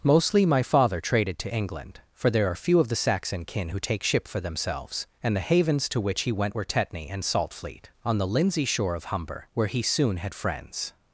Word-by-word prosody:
Mostly 165 +7 +6
my 135 -5 +4
father 125 - +4
traded 105 -4 +1
to - - -5
England, 105 -5 -5 0.2
for 125 - +2
there 105 -4 +3
are 90 - -4
few 175 - +4
of 160 - +4
the 115 - -2
Saxon 95 -4 -1
kin 95 -5 -5
who 100 +4 -5
take 110 -2 -2
ship - - +1
for - - -4
themselves, - - -4
and 110 -4 0
the 95 - 0
havens 160 - +3
to 120 - -1
which 100 -2 0
he 120 - -1
went 100 -1 -2
were - - -4
Tetney 80 -1 -2
and 95 -1 -6
Saltfleet, - - -3 0.2
on 115 -1 +1
the 95 -2 0
Lindsey 160 - +2
shore 95 -8 +1
of 85 - -9
Humber, 90 -6 -6
where 110 -2 +1
he 120 +4 -2
soon 115 - +2
had 85 - -7
friends. - - -5
110 Hz, 220 wpm, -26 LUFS, 95-135 Hz, 0.2 s, Mostly